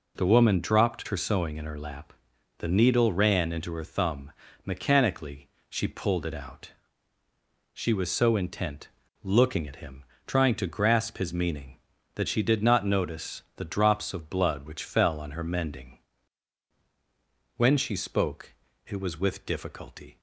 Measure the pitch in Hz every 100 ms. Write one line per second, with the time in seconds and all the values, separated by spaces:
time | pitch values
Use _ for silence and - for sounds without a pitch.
0 | _ - 92 117 120 92 - 107 120 -
1 | - 95 - 101 82 76 78 76 73 71
2 | - - _ _ _ _ 82 95 123 123
3 | 117 90 107 95 82 82 82 82 80 -
4 | 87 71 69 - - - - 92 - 143
5 | 117 - 73 71 - _ _ - 104 -
6 | 104 90 80 73 69 73 - _ _ _
7 | _ _ _ _ _ _ _ - - 104
8 | 87 - 117 107 90 - 82 73 - _
9 | _ _ 95 104 127 - 73 71 71 67
10 | - _ - 135 135 110 87 - 104 117
11 | - - 87 87 87 73 67 - _ _
12 | _ - 98 - 104 110 113 120 98 101
13 | 85 78 - - _ - 82 - 107 104
14 | - 87 78 92 87 73 71 76 - 113
15 | 92 78 73 76 82 87 80 73 65 -
16 | _ _ _ _ _ _ _ _ _ _
17 | _ _ _ _ _ - 120 139 - 95
18 | - - 82 71 - _ _ _ - 101
19 | 92 78 95 - - 80 82 - 65 -
20 | 71 _